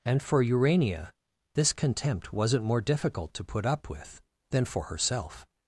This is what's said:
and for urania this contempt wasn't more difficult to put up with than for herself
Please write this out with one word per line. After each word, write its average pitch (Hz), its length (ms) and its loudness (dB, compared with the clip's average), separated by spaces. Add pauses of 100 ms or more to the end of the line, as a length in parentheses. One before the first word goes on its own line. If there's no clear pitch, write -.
and 131 160 2
for 143 200 2
urania 123 720 2 (480)
this 151 140 2
contempt 131 600 -2
wasn't 110 300 2
more 113 180 2
difficult 143 540 -2
to - 80 -8
put 107 240 -4
up 147 220 -2
with - 320 -12 (300)
than 127 140 2
for - 200 -4
herself - 600 -4 (220)